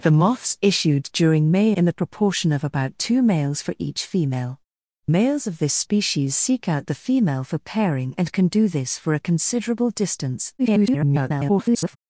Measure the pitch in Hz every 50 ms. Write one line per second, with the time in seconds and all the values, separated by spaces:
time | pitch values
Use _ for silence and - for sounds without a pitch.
0 | - 165 151 151 170 208 254 - - - - _ - 202 180 - - 160 143 139
1 | 139 - - - 170 160 160 156 151 156 170 190 208 220 208 180 175 175 - -
2 | 170 - - - 214 202 175 - - 165 147 139 151 147 - 139 135 - - -
3 | - - 233 262 254 226 190 156 143 143 143 - - - - _ - 143 143 -
4 | - - - 190 156 135 131 127 123 123 131 _ _ _ _ _ _ _ _ _
5 | _ - 156 180 226 262 294 294 - 220 165 - 156 143 - - - _ 208 208
6 | 196 - - 156 139 135 139 - - - 262 247 - - 160 143 - - 143 -
7 | - - 262 269 226 165 135 131 131 - 170 151 _ - - 214 214 180 147 131
8 | 127 131 - - 180 156 - 196 185 170 - 208 220 202 165 143 131 - - -
9 | - 160 151 147 - - 170 160 - - 240 240 208 233 240 214 240 240 208 -
10 | 208 170 - - 151 131 127 - - - _ - 262 226 208 214 208 208 269 143
11 | 151 143 139 143 135 127 156 139 143 143 202 190 - 240 233 - - - - _
12 | _